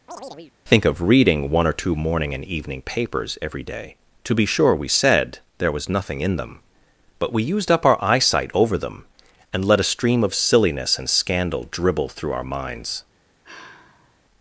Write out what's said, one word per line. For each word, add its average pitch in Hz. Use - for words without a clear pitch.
Think -
of 76
reading 87
one 82
or 80
two 85
morning 78
and 67
evening 71
papers -
every 71
day. -
To -
be 110
sure 135
we 71
said 76
there 85
was 73
nothing 90
in 90
them, 57
but -
we 110
used 185
up 165
our 131
eyesight 98
over 101
them, 58
and 95
let 101
a 95
stream 120
of 95
silliness 80
and 65
scandal 87
dribble 82
through 76
our 64
minds. 65